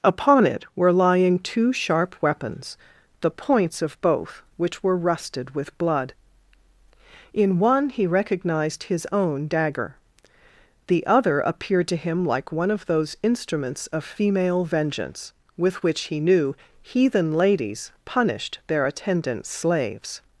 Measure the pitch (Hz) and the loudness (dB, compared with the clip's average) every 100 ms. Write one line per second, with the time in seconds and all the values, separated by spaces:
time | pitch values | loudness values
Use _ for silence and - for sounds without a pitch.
0 | - - - 277 170 120 - - 180 180 | 2 2 4 6 6 0 -10 2 4 6
1 | 180 180 185 180 - 233 240 262 - 165 | 4 4 4 2 0 0 0 0 0 0
2 | 180 - 151 147 127 - - - - _ | 0 0 -2 0 -6 -8 -14 -18 -20 _
3 | _ _ 165 - - 262 170 - 156 - | _ _ -4 -2 2 2 2 -2 -6 0
4 | 170 147 - - _ - 170 - 190 185 | 0 0 -2 -16 _ -4 -4 -2 -2 0
5 | 175 165 - 135 127 139 143 _ 170 147 | 0 -2 -4 -10 -8 -8 -8 _ 0 0
6 | 127 - _ _ _ _ _ _ _ _ | -4 -12 _ _ _ _ _ _ _ _
7 | _ - - - 196 180 220 269 285 240 | _ -20 -8 0 2 4 4 2 0 -2
8 | 185 180 202 185 175 156 156 - - 175 | 0 0 0 -2 -2 0 -2 -4 -4 -4
9 | - 202 185 139 147 160 156 127 107 - | -2 0 0 -2 -2 0 0 -2 -6 -8
10 | _ _ _ _ _ _ _ _ - 175 | _ _ _ _ _ _ _ _ 0 0
11 | - 240 226 143 - - - 185 175 170 | 4 2 4 0 0 -4 -2 0 0 -2
12 | 170 170 175 123 - 160 185 214 - 160 | -2 -2 0 -2 -2 -2 -2 -2 0 0
13 | 151 - 220 240 - 156 131 143 - 160 | -2 -2 -2 -2 -2 -4 -4 -8 -6 -6
14 | - - 208 196 180 180 170 160 151 135 | -8 -2 0 2 2 0 0 0 0 -2
15 | 71 - - _ _ - 180 185 175 156 | -8 -8 -18 _ _ -2 -2 2 -2 -2
16 | - 151 160 185 139 - - _ - 247 | -4 -2 2 4 2 -4 -18 _ -6 2
17 | 262 202 165 156 190 196 107 107 - _ | 2 2 2 2 2 2 -2 -8 -14 _
18 | - 254 226 110 - - - 156 135 - | -4 0 0 -2 -8 -12 -4 0 0 -2
19 | - 175 135 113 - - 165 170 113 - | -2 -2 -2 -6 -8 -4 0 0 -2 -6
20 | - - _ _ | -14 -14 _ _